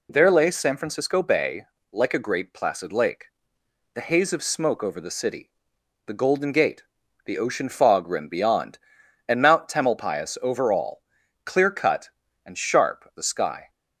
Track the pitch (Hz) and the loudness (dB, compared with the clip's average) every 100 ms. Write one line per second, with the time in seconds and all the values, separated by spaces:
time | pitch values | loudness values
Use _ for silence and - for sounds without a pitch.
0 | - 143 180 175 165 - 143 139 156 - | 0 4 6 6 4 0 -2 -2 -6 -6
1 | - 185 180 90 67 80 - _ _ 98 | -2 -2 0 0 0 -8 -16 _ _ -2
2 | 127 147 104 92 95 - 85 73 90 104 | 0 0 -2 -4 -4 -6 -6 -6 -6 0
3 | 110 - - _ _ _ _ _ _ - | 0 -2 -20 _ _ _ _ _ _ -14
4 | - 170 190 160 - - 156 117 104 90 | 0 0 0 -4 -6 -2 -2 -2 -4 -6
5 | 85 - 107 - - _ _ _ _ _ | -10 -6 -6 -6 -18 _ _ _ _ _
6 | - 104 131 143 143 143 135 - _ _ | -12 -2 0 0 0 2 0 -2 _ _
7 | _ _ - 95 120 - 131 - 127 98 | _ _ -8 -4 -4 -4 -8 2 4 4
8 | 85 85 76 85 107 101 58 - _ _ | 2 -6 -6 -2 0 0 -4 -14 _ _
9 | _ _ - 120 147 160 160 151 131 - | _ _ -4 4 6 4 2 0 0 0
10 | 101 76 80 - 127 127 127 92 67 - | -4 -6 -6 -6 -4 0 0 0 -2 -12
11 | _ _ _ _ - 185 196 190 95 73 | _ _ _ _ -2 2 2 2 0 0
12 | - _ _ _ - 92 - 160 78 - | -6 _ _ _ -16 -10 2 4 4 -2
13 | - - - - 90 64 - _ _ _ | -18 -8 -8 -2 -4 -4 -16 _ _ _